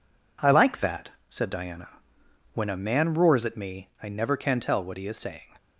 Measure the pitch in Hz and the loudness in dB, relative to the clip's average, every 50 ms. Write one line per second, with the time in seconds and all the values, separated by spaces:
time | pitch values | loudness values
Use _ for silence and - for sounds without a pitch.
0 | _ _ _ _ _ _ _ - - 143 135 156 233 262 - - - 87 85 87 | _ _ _ _ _ _ _ 2 4 6 8 8 6 4 2 -2 -2 -2 -2 -6
1 | - - - _ _ _ - - 120 98 98 90 90 87 85 87 87 - - _ | -12 -16 -20 _ _ _ -6 -6 -4 -4 -4 -6 -6 -8 -10 -10 -14 -16 -20 _
2 | _ _ _ _ _ _ _ _ _ _ _ 117 107 101 95 92 98 107 117 139 | _ _ _ _ _ _ _ _ _ _ _ -4 -4 -2 -4 -4 -2 0 0 0
3 | 160 170 160 160 180 170 143 120 110 113 - 110 101 95 92 95 95 _ _ _ | 0 0 2 4 6 6 6 4 2 -2 -4 -6 -8 -8 -8 -12 -14 _ _ _
4 | - 104 101 104 113 120 143 135 - 143 127 123 - - 131 101 90 92 92 95 | -10 -8 -4 -4 0 0 -2 -2 0 -2 -2 -2 0 -2 -2 -2 -2 -4 -8 -8
5 | 95 98 110 - - 92 82 78 - _ _ - _ _ _ | -8 -8 -8 -8 -8 -10 -10 -12 -20 _ _ -20 _ _ _